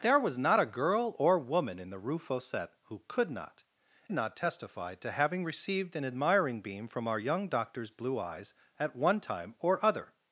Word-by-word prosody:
There 270 +6 +7
was 155 - -1
not 135 - +6
a - - +6
girl 220 +3 +1
or 185 - +6
woman 155 - 0
in 90 0 -11
the 95 - -10
Rue 135 - -3
Fossette 130 -5 -4
who - - -13
could - - +1
not, - - -10 0.5
not - - -1
testify 90 +1 -4
to 90 - -7
having 150 +6 +2
received 180 +2 -2
an 150 - -2
admiring 130 - +3
beam 100 +2 -8
from 115 0 -5
our 110 -1 +1
young 160 - -1
doctor's 115 - -3
blue 125 +4 -3
eyes 85 -4 -8 0.2
at 150 -1 -2
one 175 +11 +4
time 95 - -7
or 185 +4 +2
other. 215 - +2
135 Hz, 190 wpm, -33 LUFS, 115-180 Hz, 0.5 s, There